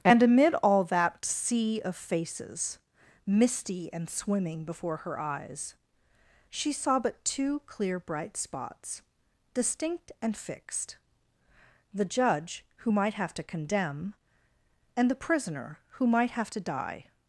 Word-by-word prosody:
And 240 0 +10
amid 260 +7 +9
all 200 -2 +6
that 175 -1 +2
sea 225 -2 +1
of 185 -1 -4
faces, 165 -2 -4 0.5
misty 205 -4 +2
and 165 -1 -6
swimming 170 -6 -2
before 165 -1 -5
her - - -7
eyes, 150 +1 -6 0.7
she 300 - -1
saw 270 -1 +2
but 245 -2 -3
two 280 +1 0
clear 185 -4 -3
bright 165 +1 -7
spots, - - -6 0.5
distinct 315 +8 -1
and 225 -2 -1
fixed: - - -6 1.0
the 205 +1 0
judge, 185 -6 +1
who 230 - -1
might 210 0 +3
have 190 -5 -3
to 165 - -7
condemn; 175 +2 -3 0.8
and 245 +1 +5
the - - 0
prisoner, 170 - -2 0.2
who 255 -2 +3
might 235 +1 +4
have 225 -3 -3
to 215 - -5
die. - - -6
205 Hz, 130 wpm, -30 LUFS, 170-245 Hz, 1.0 s, And